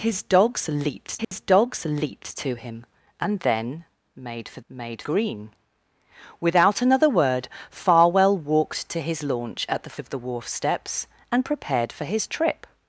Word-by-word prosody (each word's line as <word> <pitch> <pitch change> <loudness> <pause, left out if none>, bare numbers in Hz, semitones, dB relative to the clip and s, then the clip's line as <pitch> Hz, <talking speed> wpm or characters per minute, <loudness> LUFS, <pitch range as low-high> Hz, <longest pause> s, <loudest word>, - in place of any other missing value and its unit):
His 220 -3 -1
dogs 200 +5 +4
leaped 150 - -4
his 210 -4 -6
dogs 205 +5 +3
leaped 150 -1 -5
to 130 -4 -3
him 115 -1 -12 0.4
and 205 -2 -1
then 130 +5 -1 0.3
made 115 -2 -10
for - - -14
made 115 -3 -10
Green. 115 - -2 0.9
Without 175 +6 +4
another 265 +4 +6
word 130 - +2 0.2
Farwell 185 +3 +5
walked 155 -2 -1
to 170 - -4
his 165 -1 -4
launch 120 -5 -3
at - - -2
the - - -13
of - - -10
the 135 - -4
wharf 120 -1 -7
steps - - -2 0.2
and 245 +2 +3
prepared 190 - -2
for - - -8
his 215 +3 -1
trip. 325 0 -2
160 Hz, 155 wpm, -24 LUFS, 125-200 Hz, 0.9 s, another